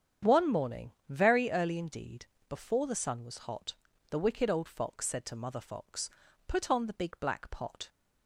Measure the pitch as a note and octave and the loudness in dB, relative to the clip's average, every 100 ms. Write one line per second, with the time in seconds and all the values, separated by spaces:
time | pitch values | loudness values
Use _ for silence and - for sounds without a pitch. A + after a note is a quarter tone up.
0 | _ _ G3+ D4 F4 F#3+ B2+ A#2 A#2+ _ | _ _ 6 6 6 2 0 -6 -12 _
1 | - C#3 G#3 B3 B3 F3+ E3+ E3+ E3 - | -12 4 6 6 4 0 0 -2 -6 -8
2 | A#2+ A#2 - _ _ C#3 - A#3 C#4 A3+ | -12 -14 -18 _ _ -12 0 0 0 -2
3 | - A#2+ A#2+ - - A2 - - _ _ | -2 -4 -8 -12 -8 -8 -8 -14 _ _
4 | _ D3+ G3+ - A#3 E3 E3 - A2+ - | _ 0 0 2 2 2 -2 -4 -6 -4
5 | - C3 - A#2 B2 B2+ - G#2 - - | -4 -4 -6 -8 -6 -8 -8 -12 -10 -8
6 | - - - _ - F4+ - B3 A3+ - | -8 -10 -20 _ -2 -2 2 0 0 -4
7 | F3 - C#3+ - - - A#2 - - _ | -6 -4 -4 -4 -8 -8 -8 -10 -16 _
8 | _ _ | _ _